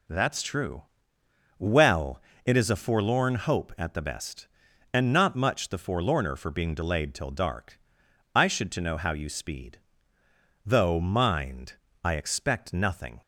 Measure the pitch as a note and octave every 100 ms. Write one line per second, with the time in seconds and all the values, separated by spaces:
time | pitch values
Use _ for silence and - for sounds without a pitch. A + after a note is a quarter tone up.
0 | - E2+ B2+ - - C#3+ G#2+ B1 - _
1 | _ _ _ _ _ _ G2 B2+ D3+ E2+
2 | C#2 C2 _ _ - B2+ G#2+ G2 - A2
3 | G#2 B2 B2+ B2 - A#2+ - - E2 -
4 | D2 A1+ - - - _ _ _ _ B2+
5 | B2+ D3+ F#3+ B2+ C3 - - F#2 - F2
6 | F2+ D#3+ F2 C2+ E2 D#2 E2 D#2 E2 E2+
7 | D2 - C#2 C#2 F2 A#1 - - _ _
8 | _ _ _ A#2+ F#3 - F#2+ - E2+ D#2+
9 | E2 D2+ D2+ - - C#2 A#1+ - _ _
10 | _ _ _ _ _ _ G2+ A#2+ F2 E2+
11 | F2 A2 B2 D#2 C2 B1+ B1+ - _ _
12 | F2 D#2 - - - A#2+ - F2 G2+ E2
13 | B1 A#1